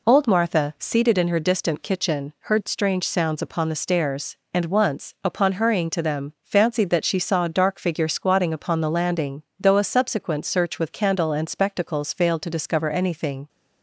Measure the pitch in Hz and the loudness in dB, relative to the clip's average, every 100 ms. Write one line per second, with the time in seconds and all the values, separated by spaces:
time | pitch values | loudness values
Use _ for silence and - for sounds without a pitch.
0 | - 277 285 180 170 165 147 - - 226 | 6 4 6 2 4 2 0 -6 0 2
1 | 240 185 175 170 156 185 - 151 - 190 | 4 4 2 2 2 0 -2 -4 -4 -4
2 | - 147 139 _ - 214 - - 202 185 | 0 -2 -4 _ -2 -2 0 -2 0 0
3 | - 180 160 156 - - 160 156 - 180 | -2 -2 0 -2 -4 -2 -2 -2 0 0
4 | 151 139 - - _ 180 165 202 185 135 | 0 -4 -8 -14 _ -4 0 2 0 -2
5 | - _ 185 - 196 190 226 208 165 - | -12 _ -6 0 -2 2 0 0 0 -2
6 | 160 147 143 _ _ 202 226 233 185 165 | -2 -4 -6 _ _ 2 2 2 0 0
7 | - 185 - 185 170 165 190 - 180 160 | 0 -2 0 0 0 2 0 0 -4 -2
8 | 160 - 185 190 175 160 - 160 156 170 | -2 -2 0 2 0 -4 -2 0 0 0
9 | 175 175 143 139 _ _ 196 202 202 247 | 0 -2 -4 -6 _ _ 2 2 2 0
10 | 247 208 - 151 - 185 175 - 160 - | 0 -4 -4 -4 -2 -2 -2 -2 -6 -2
11 | 202 190 160 151 160 - 196 - 170 151 | -2 0 0 -2 -4 -2 -2 -2 -4 -4
12 | 147 - 170 165 170 160 - 160 156 180 | -6 -2 0 0 -4 -6 -2 -2 -2 -2
13 | 185 160 147 135 143 _ _ _ | -2 -2 -6 -6 -12 _ _ _